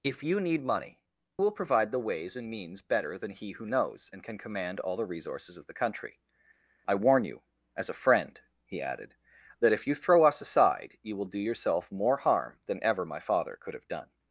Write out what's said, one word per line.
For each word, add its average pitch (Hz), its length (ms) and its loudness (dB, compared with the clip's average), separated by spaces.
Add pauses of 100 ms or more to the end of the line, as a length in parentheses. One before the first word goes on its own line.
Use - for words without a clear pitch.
If 139 200 -4
you 180 180 0
need 165 220 0
money, 107 400 -4 (320)
will 202 160 2
provide 123 400 2
the 127 80 0
ways 92 360 -4
and 117 140 -8
means 98 320 -10
better 92 340 -2
than 104 140 -8
he 98 220 -10
who 110 140 -12
knows 107 480 -2
and 95 100 -16
can 110 140 -10
command 95 420 -6
all 92 160 -4
the 110 100 -2
resources 82 520 -8
of 80 100 -16
the - 60 -16
country? - 460 -4 (680)
I 101 80 4
warn 120 300 4
you 62 160 -10 (340)
as - 140 -4
a - 140 -10
friend," 113 360 4 (260)
he 85 160 -6
added, 64 340 -8 (440)
"that 113 140 6
if - 120 0
you 139 80 0
throw 170 300 6
us 147 160 6
aside 120 640 2
you 107 140 -6
will 98 80 -2
do 95 120 -8
yourself 101 540 -2
more 104 240 2
harm 95 500 0
than 98 160 -4
ever 101 240 0
my 76 140 -8
father 85 380 -2
could - 160 -10
have - 160 -14
done." 80 180 -8 (240)